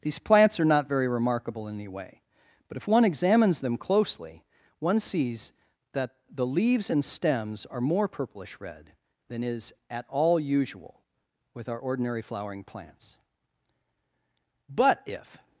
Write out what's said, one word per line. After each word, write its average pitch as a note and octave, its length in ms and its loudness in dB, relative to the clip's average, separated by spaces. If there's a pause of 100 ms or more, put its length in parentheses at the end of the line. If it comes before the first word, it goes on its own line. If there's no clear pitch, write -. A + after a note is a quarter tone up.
These - 180 -4
plants G#3+ 400 6
are E3 60 4
not D3 240 4
very C3+ 180 2
remarkable A#2 600 -2
in G#2+ 80 -8
any G#2 120 -10
way, F#2+ 340 -12 (460)
but - 100 -10
if - 100 -8
one A3+ 180 6
examines F#3+ 560 4
them A#2+ 160 -2
closely F2 640 -2 (360)
one F#3 200 0
sees B2+ 540 -4 (400)
that C3 160 -4 (180)
the B2+ 200 -4
leaves G#3+ 420 0
and C#3+ 160 2
stems A2 640 -2
are B2 140 -6
more F3 260 0
purplish G2+ 520 -8
red E2 360 -14 (320)
than A#2+ 160 -6
is A#2+ 280 -6 (200)
at A#2+ 180 -8
all D#3+ 300 2
usual C#3 640 -2 (500)
with A#2+ 160 -10
our A#2 80 -6
ordinary B2 460 -4
flowering G2+ 400 -8
plants. - 560 -18 (1500)
But A#3 380 2
if - 360 -12 (180)